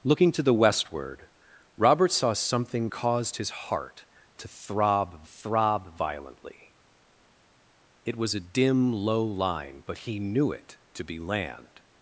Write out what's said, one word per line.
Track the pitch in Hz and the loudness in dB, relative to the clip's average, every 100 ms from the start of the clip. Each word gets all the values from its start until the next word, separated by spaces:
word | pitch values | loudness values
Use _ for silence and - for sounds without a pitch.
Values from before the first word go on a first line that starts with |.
Looking | 127 151 180 | 2 4 4
to | 160 | 4
the | 135 | 2
westward | 113 110 104 - 78 67 67 - _ _ - _ - | 6 4 4 -4 -8 -10 -12 -20 _ _ -20 _ 2
Robert | 113 151 180 | 4 6 4
saw | - 123 | 2 0
something | 104 - 123 120 120 113 | 0 -2 -2 -2 -4 -4
caused | - 120 120 117 - | -2 -2 -2 -4 -6
his | 107 | -8
heart | - - 80 65 - - _ _ - | -10 -6 -6 -6 -18 -20 _ _ -20
to | - | -18
throb | - - 104 104 101 92 80 78 | -18 -6 2 4 4 0 -6 -20
throb | - 107 110 110 107 92 82 | -14 -2 2 2 0 -4 -6
violently. | 78 73 69 60 - - - _ _ _ _ _ _ _ _ _ _ _ _ _ | -4 -4 -12 -16 -18 -20 -20 _ _ _ _ _ _ _ _ _ _ _ _ _
It | - 117 | -8 -4
was | 113 | -4
a | 104 | -4
dim | 90 127 131 131 127 | -2 2 2 4 2
low | 110 104 113 | 0 0 0
line, | 113 95 92 82 71 69 - | -2 -2 -2 -2 -8 -14 -12
but | 87 | -10
he | - 104 | -8 -6
knew | 101 113 143 | -2 0 0
it | 65 - - _ | -2 -14 -20 _
to | - | -14
be | 80 82 | -10 -8
land. | 85 104 80 58 62 - _ _ | -4 -4 -4 -10 -20 -20 _ _